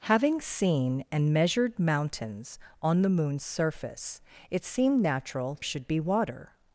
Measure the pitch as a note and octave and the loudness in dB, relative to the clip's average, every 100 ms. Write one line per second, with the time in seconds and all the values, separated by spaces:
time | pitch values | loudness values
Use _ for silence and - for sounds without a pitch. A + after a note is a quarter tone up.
0 | - A3 C#4+ D#4+ - - F#3+ D3 B2+ C3 | 4 4 4 0 -4 0 2 2 2 -2
1 | - D3+ D3+ D3+ F3 A#3+ A#3+ A#3 E3 D3 | -2 0 2 4 2 2 0 0 0 0
2 | D3 - A2 G#2 A#2+ - - - D#3 F3 | -2 -6 -10 -10 -14 -18 -20 -4 0 2
3 | F#3+ F3+ D3 C#3 - - D#3+ - B2 - | 4 2 0 -4 -6 -2 -2 -2 -10 -10
4 | - - - - - F3+ - - C4 C4+ | -14 -14 -20 -20 -6 -6 -4 2 4 4
5 | F3 C3+ - C3+ B2+ D3+ - D3 B2 D#3+ | 2 0 -4 -6 -4 -6 -6 -8 -2 -2
6 | D#3 G3+ G#3+ - - _ _ | 2 0 0 -6 -18 _ _